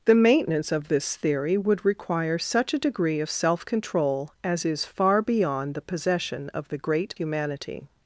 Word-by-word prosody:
The 225 - +8
maintenance 230 - +5
of 155 -2 -1
this 145 -2 0
theory 155 +5 0
would 205 -1 +1
require 170 -4 0
such 235 - 0
a 305 - +1
degree 175 - 0
of 155 +1 -3
self 170 0 +1
control 150 - -1
as 175 -2 -1
is 155 -2 0
far 195 +2 +3
beyond 155 - 0
the 150 - -6
possession 175 -3 -3
of 145 - -8
the 150 - -6
great 160 +8 -2
humanity. 150 -3 -5
165 Hz, 170 wpm, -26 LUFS, 150-200 Hz, -, The